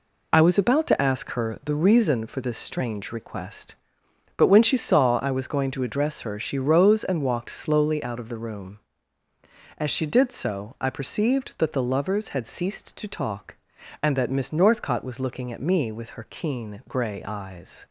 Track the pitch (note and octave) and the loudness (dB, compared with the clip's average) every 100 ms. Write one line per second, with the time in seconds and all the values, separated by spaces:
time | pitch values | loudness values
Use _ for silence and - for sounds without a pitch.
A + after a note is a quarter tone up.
0 | _ _ _ D#3+ E3 F3+ F#3+ C#4+ D#4 - | _ _ _ 6 6 6 4 2 2 2
1 | C#3 C3 - - A2+ A2 D3 D3 F3+ A#3 | 2 0 -4 -4 -4 -4 -4 2 6 6
2 | G3 A#2+ A2+ - B2 A#2 - - B2 G#2 | 6 0 0 -4 -4 -6 -6 -4 -4 -4
3 | - A2+ - G2 F#2 - - - _ _ | -6 -8 -8 -10 -8 -12 -16 -18 _ _
4 | _ _ _ - D3+ G#3 A#3 B3+ - D#3+ | _ _ _ 2 8 8 6 0 4 4
5 | B2+ A#2+ C#3 C3 C3 C#3+ C3+ C3+ B2 C3+ | 4 2 0 -2 -2 -2 -2 -2 -4 -2
6 | D3+ - A2+ G#2 - C#3 C3 D#3+ G3 G#3+ | -2 -2 -6 -6 -4 -2 2 6 6 4
7 | - F3 C3+ A#2+ - - - D3+ D3+ D3+ | 0 -2 0 -2 -4 -8 0 2 2 0
8 | B2+ A#2+ A2+ A2+ A2+ G#2 F#2+ G#2 _ _ | -4 -6 -8 -8 -6 -8 -10 -14 _ _
9 | _ _ _ _ _ - - - D3 - | _ _ _ _ _ -20 -20 -6 -4 -2
10 | D3+ A#3+ C4 - A#2 G2 G#2 - C3 - | 2 4 2 -2 -4 -4 -8 -4 -4 -4
11 | C3+ - A3 C4+ - - D#3+ C#3 B2 C3 | -6 0 2 0 -4 -2 -2 0 0 0
12 | D3+ G3+ G#3+ C#3 A2+ - F3+ - - - | 0 -2 -2 -6 -6 -4 -4 -4 -12 -12
13 | G#3 - B2 G2 - - _ _ - - | -10 -4 -4 -4 -12 -20 _ _ -20 -2
14 | D3+ C3 B2+ C#3 C3 D#3 G3 A3+ - A#2+ | 0 2 0 0 -2 4 4 4 -2 -4
15 | B2+ A#2+ B2+ - B2 A2+ D#3+ F#3 A#2 A2 | -4 -4 -4 -4 -8 -4 0 0 0 -4
16 | A2+ - - - D#3+ C3 A2 G#2 - B2+ | -10 -12 -14 -6 -4 -4 -6 -10 -6 -2
17 | A#2 G2+ - G#2 F#2+ F#2 E2 - - | -2 -4 -6 -8 -8 -12 -16 -20 -20